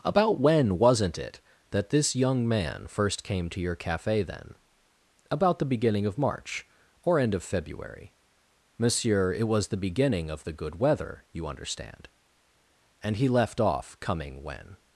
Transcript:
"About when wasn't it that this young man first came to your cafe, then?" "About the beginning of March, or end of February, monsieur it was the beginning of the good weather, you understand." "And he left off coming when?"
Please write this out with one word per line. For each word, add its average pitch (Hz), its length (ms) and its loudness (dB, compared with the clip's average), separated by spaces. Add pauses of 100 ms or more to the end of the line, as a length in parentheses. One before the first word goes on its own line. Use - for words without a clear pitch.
"About 202 360 4
when 135 380 6
wasn't 107 400 4
it 60 240 -10 (280)
that 101 200 -2
this 147 260 2
young 127 320 2
man 90 400 -2
first - 360 -2
came 90 260 -2
to 92 120 -6
your 87 140 -2
cafe, 101 480 -2
then?" - 320 -10 (760)
"About 170 300 2
the 160 60 0
beginning 110 400 2
of 101 120 -2
March, - 500 -4 (360)
or 170 160 2
end 117 140 2
of 90 100 -2
February, - 720 -8 (600)
monsieur 107 540 2
it 113 160 -2
was 107 200 0
the 107 100 -4
beginning 92 520 0
of 78 140 -8
the 85 100 -8
good 78 220 -10
weather, 98 560 -2
you 80 160 -8
understand." - 600 -12 (920)
"And 104 140 -2
he 131 120 2
left 120 320 2
off 87 380 0
coming 71 440 -6
when?" 71 340 -14 (180)